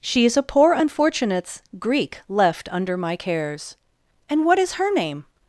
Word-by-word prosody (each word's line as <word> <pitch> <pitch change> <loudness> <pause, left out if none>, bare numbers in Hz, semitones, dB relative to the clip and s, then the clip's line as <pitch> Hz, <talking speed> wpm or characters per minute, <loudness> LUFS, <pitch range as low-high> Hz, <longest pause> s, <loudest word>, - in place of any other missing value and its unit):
"She 245 -2 +2
is 240 - +3
a 280 - +3
poor 290 +5 +5
unfortunates 300 - -1 0.2
Greek 245 +8 -2
left 190 -4 +1
under 180 0 -3
my 170 -1 -4
cares." 160 -4 -6 0.5
"And 310 +2 0
what 365 +2 +5
is 370 -1 +1
her 390 +2 -1
name?" 150 - -3
235 Hz, 165 wpm, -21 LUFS, -, 0.5 s, poor